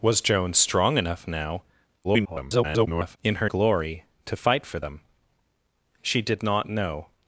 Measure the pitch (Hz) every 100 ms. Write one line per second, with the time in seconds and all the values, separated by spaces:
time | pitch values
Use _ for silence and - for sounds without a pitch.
0 | 110 110 - 101 90 90 - 95 101 147
1 | 85 85 - 82 78 85 _ _ _ _
2 | 92 110 101 78 67 123 117 78 87 85
3 | 82 - 107 104 107 92 110 92 80 82
4 | _ _ - - - 139 - 82 76 73
5 | _ _ _ _ _ _ _ _ _ _
6 | - 127 110 110 107 104 - 107 92 76
7 | - _